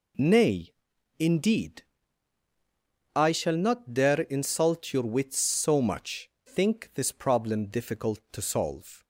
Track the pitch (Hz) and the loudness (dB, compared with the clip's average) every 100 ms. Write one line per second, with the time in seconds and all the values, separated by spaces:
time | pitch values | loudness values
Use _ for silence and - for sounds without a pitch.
0 | _ - 147 226 185 92 82 _ _ _ | _ -2 4 4 4 0 -8 _ _ _
1 | _ _ 160 170 208 220 82 - _ _ | _ _ 0 2 2 0 -2 -14 _ _
2 | _ _ _ _ _ _ _ _ _ _ | _ _ _ _ _ _ _ _ _ _
3 | _ - 156 160 175 165 202 240 120 120 | _ 2 2 2 -2 0 0 -2 -4 2
4 | 139 147 - 139 139 - 160 165 - 135 | 2 2 -2 -4 -4 0 0 0 -2 -2
5 | 120 120 135 - - - - 147 117 78 | 0 -2 -2 -2 -2 0 2 2 2 -2
6 | - - - _ _ - 202 220 - - | -8 -12 -14 _ _ 0 0 -2 -8 -6
7 | 131 - 135 120 110 110 101 120 - 107 | -6 -4 0 0 0 -4 -2 -6 -6 -6
8 | 117 107 _ - - 117 80 69 - - | -4 -6 _ -10 -4 -2 -2 -6 -16 -20